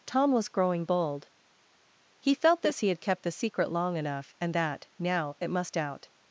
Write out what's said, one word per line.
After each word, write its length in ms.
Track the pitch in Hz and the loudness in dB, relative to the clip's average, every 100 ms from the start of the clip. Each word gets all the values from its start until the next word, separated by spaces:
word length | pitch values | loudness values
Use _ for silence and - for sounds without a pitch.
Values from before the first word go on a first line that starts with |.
Tom 260 | - 254 285 | -2 2 4
was 180 | 254 208 | 2 0
growing 360 | - 185 175 | 0 2 0
bold; 440 | 165 180 160 143 - _ _ _ _ _ _ _ _ _ | 0 0 0 -4 -10 _ _ _ _ _ _ _ _ _
he 140 | 277 | 0
felt 280 | 277 320 339 | 4 4 4
this 180 | - - | 0 0
he 100 | 202 | 0
had 120 | 175 | 0
kept 220 | - 185 | -2 -2
the 100 | 175 | -4
secret 400 | - 226 - 151 | -4 -4 -2 -2
long 260 | 170 180 170 | 0 -2 -2
enough 380 | 147 139 - _ | -4 -6 -10 _
and 120 | 170 | -2
that, 340 | 170 160 139 - - | 0 0 -2 -10 -6
now, 400 | 175 180 147 - | -2 0 -2 -4
it 100 | 165 | -4
must 260 | 180 180 170 | -2 -2 -4
out. 320 | 147 135 - _ _ | -4 -8 -16 _ _